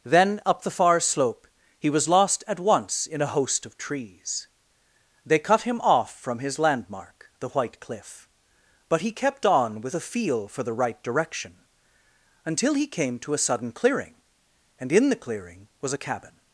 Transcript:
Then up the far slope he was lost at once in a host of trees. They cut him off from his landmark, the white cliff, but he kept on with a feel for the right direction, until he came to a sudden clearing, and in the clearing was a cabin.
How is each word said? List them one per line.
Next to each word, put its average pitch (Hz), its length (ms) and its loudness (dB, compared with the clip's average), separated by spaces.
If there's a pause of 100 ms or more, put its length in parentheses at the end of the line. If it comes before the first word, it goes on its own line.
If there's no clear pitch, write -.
Then 190 420 4
up 180 180 0
the 175 80 -4
far 175 280 4
slope 135 480 0 (300)
he 151 120 0
was 147 200 0
lost 185 380 4
at 196 120 -4
once 175 460 0
in 151 160 -6
a 135 120 -2
host 131 320 -2
of 117 120 -18
trees. 110 680 -8 (800)
They 151 140 4
cut 208 220 2
him 233 200 -4
off 139 360 4
from 120 220 -6
his 135 180 -6
landmark, 110 800 -2
the 131 100 -8
white 123 300 -2
cliff, - 480 -14 (640)
but 165 120 2
he 220 100 -4
kept 262 340 -2
on 120 360 4
with 127 120 -6
a 175 60 -4
feel 143 480 -2
for - 160 -8
the 117 100 -4
right 117 300 -2
direction, 123 540 -4 (880)
until 220 280 0
he 285 140 0
came 127 320 -4
to 143 140 -6
a - 60 -2
sudden 120 320 -2
clearing, 226 440 -2 (640)
and 127 120 -6
in 240 180 6
the 254 60 0
clearing 98 520 -12 (140)
was 135 120 -4
a 143 60 -4
cabin. - 420 -8 (140)